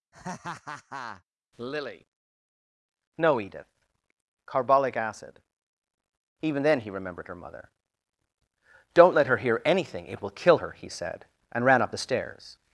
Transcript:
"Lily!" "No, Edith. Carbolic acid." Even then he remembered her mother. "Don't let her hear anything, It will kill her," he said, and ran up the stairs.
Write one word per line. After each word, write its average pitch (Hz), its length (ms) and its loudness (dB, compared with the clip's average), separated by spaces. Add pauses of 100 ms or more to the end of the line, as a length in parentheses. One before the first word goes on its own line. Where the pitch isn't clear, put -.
(1600)
"Lily!" 127 420 -10 (1120)
"No, 156 240 2
Edith. 92 300 -14 (760)
Carbolic 135 480 0
acid." 110 420 -8 (1040)
Even 143 220 -2
then 147 160 4
he 107 100 -10
remembered 92 380 -10
her 90 80 -12
mother. - 340 -18 (1300)
"Don't 175 180 10
let 143 140 4
her 123 100 2
hear 117 260 0
anything, 143 440 -2
It - 120 -12
will 202 120 -8
kill 165 260 4
her," 90 240 -8
he - 80 -14
said, - 380 -8 (260)
and 120 140 -2
ran 127 160 6
up 101 100 -2
the 107 80 -8
stairs. - 600 -8 (140)